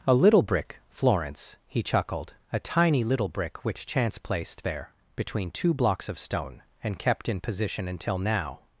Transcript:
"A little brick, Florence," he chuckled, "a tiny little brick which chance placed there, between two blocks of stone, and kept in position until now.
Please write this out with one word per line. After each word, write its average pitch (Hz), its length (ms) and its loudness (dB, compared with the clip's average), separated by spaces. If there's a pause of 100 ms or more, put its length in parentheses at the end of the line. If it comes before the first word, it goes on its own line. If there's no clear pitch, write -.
"A 131 80 6
little 185 260 8
brick, 95 380 -2 (100)
Florence," 87 680 0 (100)
he 117 160 -2
chuckled, 87 500 -2 (180)
"a 110 80 -2
tiny 160 440 2
little 113 260 0
brick - 340 -6
which - 220 -4
chance 117 320 0
placed - 460 -6
there, 78 280 -4 (240)
between 98 360 -4
two 170 240 0
blocks 113 340 0
of - 80 -6
stone, 71 460 -6 (200)
and 101 140 -4
kept - 320 0
in 98 100 -2
position 98 480 -4
until 90 300 -4
now. 92 440 -2 (200)